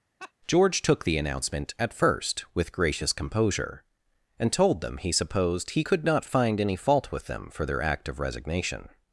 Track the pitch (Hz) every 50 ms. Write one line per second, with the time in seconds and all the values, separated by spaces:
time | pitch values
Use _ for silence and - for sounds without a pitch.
0 | _ _ _ _ - - _ _ _ - 156 170 190 190 185 - - - 147 -
1 | - 90 80 76 73 73 67 67 - - - 73 71 - - - 117 117 - -
2 | 170 147 87 - - - - - - _ _ 90 85 - - - 87 76 71 -
3 | 78 73 - - - 67 - 107 113 104 90 - - - 101 - _ _ _ _
4 | _ _ _ _ _ _ _ _ 113 113 - - 185 196 143 82 - 60 60 -
5 | - 90 80 - 107 - - 101 92 85 87 90 - - - 151 151 - 202 170
6 | 151 165 156 131 - - - 131 123 113 107 101 104 101 95 - - - 143 139
7 | - - - 67 - - - 53 92 - - - 76 69 71 65 78 78 71 -
8 | _ - 67 69 71 67 60 60 60 71 82 90 85 - - 52 50 - - _
9 | _ _